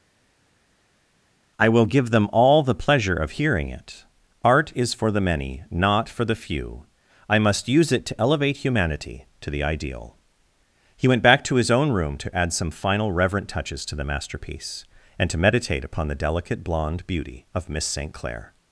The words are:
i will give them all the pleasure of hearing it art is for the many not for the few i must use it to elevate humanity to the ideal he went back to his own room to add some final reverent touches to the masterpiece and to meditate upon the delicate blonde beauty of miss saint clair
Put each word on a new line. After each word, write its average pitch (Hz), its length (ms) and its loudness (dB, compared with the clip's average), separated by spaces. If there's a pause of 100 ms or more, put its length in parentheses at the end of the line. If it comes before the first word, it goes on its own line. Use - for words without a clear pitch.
(1600)
i 110 100 6
will 117 160 6
give 120 260 2
them 104 220 4
all 135 300 6
the 131 120 0
pleasure 107 400 0
of 78 160 -2
hearing 107 380 -2
it - 360 -16 (380)
art 139 320 4
is 123 180 -2
for 110 180 0
the 101 100 0
many 73 500 -2
not 101 380 2
for - 160 -4
the 110 100 -2
few 64 500 -8 (440)
i 107 100 4
must 104 300 2
use 147 240 4
it 120 140 0
to - 140 -8
elevate 143 360 0
humanity 80 720 -2 (140)
to - 100 -8
the 73 120 -2
ideal 71 540 -6 (800)
he - 100 0
went 127 160 4
back 123 220 6
to 135 120 0
his 120 140 2
own 139 200 4
room 78 280 0
to - 160 -10
add 87 180 0
some 82 180 -4
final 104 400 -2
reverent 92 380 0
touches 73 380 -8
to - 80 -10
the 71 100 -6
masterpiece - 800 -10 (340)
and 90 120 0
to 82 60 -4
meditate 87 480 0
upon 76 240 -4
the 73 60 -4
delicate 80 480 -4
blonde 82 440 -4
beauty 76 480 -8
of 90 140 -6
miss 73 160 -6
saint 76 280 -8
clair - 420 -12 (160)